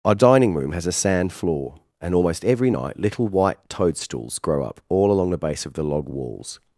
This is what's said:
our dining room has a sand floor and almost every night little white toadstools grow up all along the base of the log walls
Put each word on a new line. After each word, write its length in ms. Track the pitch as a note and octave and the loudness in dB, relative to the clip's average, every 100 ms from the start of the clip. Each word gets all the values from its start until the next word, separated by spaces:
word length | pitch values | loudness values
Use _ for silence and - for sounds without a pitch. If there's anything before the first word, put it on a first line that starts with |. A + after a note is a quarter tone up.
our 120 | - | 2
dining 400 | G#2 B2+ C3 A#2 | 6 6 8 4
room 160 | D#2+ C#2 | 2 -4
has 160 | E2+ E2+ | -4 -4
a 40 | |
sand 400 | F2+ G2+ F#2 F#2 | -2 0 0 -2
floor 440 | - F#2 D2+ C2+ C#2 _ _ | -2 -2 -2 -6 -14 _ _
and 140 | E2+ | 0
almost 280 | F2+ F2 E2 | 2 2 0
every 280 | G#2 B2 B2+ | 0 2 2
night 280 | E2 C2 - | 0 -4 -2
little 300 | G#2 - A2 | -4 -2 -2
white 300 | F#2+ F#2+ - _ | 2 0 -2 _
toadstools 680 | - F2+ D#2 - B1+ A1+ - | 0 0 0 -8 -10 -8 -6
grow 240 | - D2 | -2 -2
up 180 | A#1 - _ | -4 -10 _
all 220 | F#2 G2+ | 2 4
along 200 | G2 F2+ | 4 0
the 80 | E2+ | -2
base 280 | D#2 D2 - | -4 -6 -8
of 60 | |
the 100 | C2 | -6
log 260 | D2+ D2 C#2 | -2 -2 -4
walls 520 | C2+ B1 G1+ - - _ | -8 -8 -12 -16 -18 _